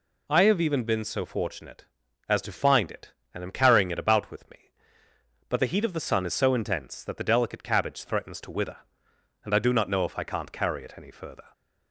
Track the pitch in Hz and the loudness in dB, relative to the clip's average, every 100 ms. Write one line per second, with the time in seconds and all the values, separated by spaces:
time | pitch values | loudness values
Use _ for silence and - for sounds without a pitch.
0 | _ _ _ 156 202 185 160 143 113 110 | _ _ _ 4 4 4 2 0 0 -2
1 | 110 107 90 104 87 - 76 - _ _ | -2 -4 -4 -2 -4 -6 -16 -18 _ _
2 | _ _ - 104 - - 139 131 85 - | _ _ -2 -2 -2 0 4 4 2 -8
3 | - _ _ 90 90 - 131 113 92 85 | -18 _ _ -10 -10 2 6 6 4 -2
4 | 82 110 - - - - _ _ _ _ | 2 2 0 -16 -16 -20 _ _ _ _
5 | _ _ _ _ _ 123 127 175 208 165 | _ _ _ _ _ -2 0 0 -2 -4
6 | - 101 92 - 131 127 110 85 65 - | 0 0 0 0 2 2 0 -4 -6 -12
7 | - - 104 117 120 - - 110 82 - | -10 -6 0 2 0 -6 0 0 0 -10
8 | - 104 - 87 - 87 101 - _ _ | -4 -4 -4 -14 -8 -4 -4 -6 _ _
9 | _ _ _ _ 104 104 113 123 98 98 | _ _ _ _ 0 2 2 0 2 0
10 | 87 - 82 87 76 - 95 76 67 - | 0 -4 -6 -6 -6 -4 -2 -2 -8 -14
11 | 71 - 78 62 - _ _ _ _ | -18 -14 -16 -16 -20 _ _ _ _